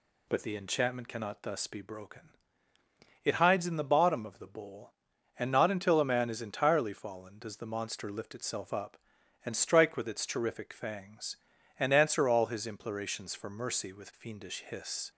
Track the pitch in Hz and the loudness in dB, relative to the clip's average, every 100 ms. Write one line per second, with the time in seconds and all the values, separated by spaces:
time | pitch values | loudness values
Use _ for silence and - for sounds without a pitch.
0 | _ _ _ 113 113 104 98 - 123 127 | _ _ _ -4 -2 -8 -6 0 0 -2
1 | 117 113 104 104 117 98 - 107 95 107 | -8 -6 -6 -6 -8 -8 -8 -10 -10 -12
2 | 104 - - _ _ _ _ _ _ _ | -12 -18 -20 _ _ _ _ _ _ _
3 | - _ 151 - 170 185 170 160 139 147 | -20 _ 0 6 6 6 2 -4 4 6
4 | 175 143 107 - 95 107 101 98 117 _ | 6 2 -6 -12 -12 -10 -10 -12 -18 _
5 | _ _ _ - 127 131 175 190 180 156 | _ _ _ -6 2 4 4 4 4 4
6 | 139 123 120 113 110 - 151 165 110 98 | 4 2 2 -4 -8 2 4 4 0 -6
7 | 107 92 95 101 110 101 110 113 113 - | -10 -12 -16 -12 -12 -10 -6 -4 -4 -6
8 | 107 104 - 117 - 107 92 107 101 - | -6 -6 -8 -10 -6 -6 -4 -4 -6 -14
9 | _ _ _ _ - 113 - 165 160 - | _ _ _ _ -6 -2 6 6 6 2
10 | 113 101 - 135 117 - 104 - 113 107 | -6 -6 -4 -2 -2 -4 -14 -8 -8 -8
11 | 98 110 - - _ _ _ _ 131 139 | -14 -14 -12 -12 _ _ _ _ 4 6
12 | 151 - 135 117 110 110 110 104 117 101 | 6 4 4 4 2 -2 -6 -8 -6 -4
13 | 101 - 92 - 104 101 123 - 98 98 | -4 -6 -8 -10 -10 -6 -4 -4 -6 -12
14 | 95 _ 117 107 98 - - 104 - - | -16 _ -12 -12 -10 -10 -8 -10 -8 -8
15 | - | -8